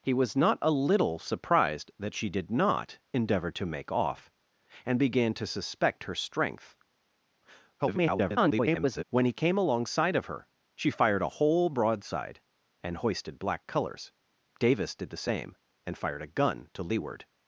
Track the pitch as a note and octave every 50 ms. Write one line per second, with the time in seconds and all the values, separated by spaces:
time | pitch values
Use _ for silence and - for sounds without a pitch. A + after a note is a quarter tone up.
0 | _ C#3 B2+ B2+ C3 A2 - C3 D#3 G3 A#3 - - D#3 D#3 C#3 C#3 C#3+ G3 G3+
1 | C#3+ F2 E2 - - - A2 F2+ - - E3+ D#3+ G#2+ D2+ D2+ D2 - - _ -
2 | G2 G#2 - - A2+ G2+ E2 G2 E2+ F2 A2 C3 F#3 G3+ F#2 A#1+ A1+ - - -
3 | _ _ - B2+ A2+ G2+ G#2+ F#2 D#2+ F2 - - G2+ F2 D#2 C#2+ C#2 - - A#2+
4 | G2+ C#2+ B1+ - - - _ _ _ _ _ _ _ _ - - - B2+ B2+ A#2+
5 | C#3 B2+ A2+ B2+ A#2 A2+ A2 - A2 - - G2+ - - - _ E3+ C#3 - _
6 | - - F2+ - - - - D#3+ D3+ F2 A#1 - - - - _ _ _ _ _
7 | _ _ _ _ _ _ _ _ _ - - - - _ _ _ D3 C3+ G2+ -
8 | F3 D#3 - G2 G2+ F2+ G3+ A#3+ G#3 D3+ G#2+ A2+ B2 D3+ E3 E3 D#3+ C3+ - -
9 | - _ - B2 B2+ B2 A2+ - D#3 E3+ F#3 G3+ F#3+ D#3 A#2+ A#2 A#2 - - -
10 | D#3 F3+ F3 C3 - - D#2 - - _ _ _ _ _ _ - - D3 A#2+ -
11 | B2 A2 G2+ F#2+ F#2 C#2+ - - D3+ D3+ D#3+ F3 F3 E3+ D3 B2 A2 A2 A2+ G#2
12 | - - - D2+ G#1+ G1+ - - _ _ _ _ _ _ _ _ - F2+ F2 E2+
13 | - A2+ F#2 - - D#2+ C#2+ - F#2+ G2 F2 - _ - - - A2+ C2 - -
14 | - - _ _ _ _ _ _ _ _ _ - - A#2 C3+ G#2 F2 - - -
15 | F#2+ - - - - - A2 E2 A#1 G1+ - _ _ _ _ _ _ F2 F2 -
16 | - E2 C#2+ D2 D2+ D2+ _ - C#3+ B2+ D2 A#1 B1+ - _ - F2 E2+ A2+ G#2+
17 | D2+ C#2 A#1 - - _ _ _ _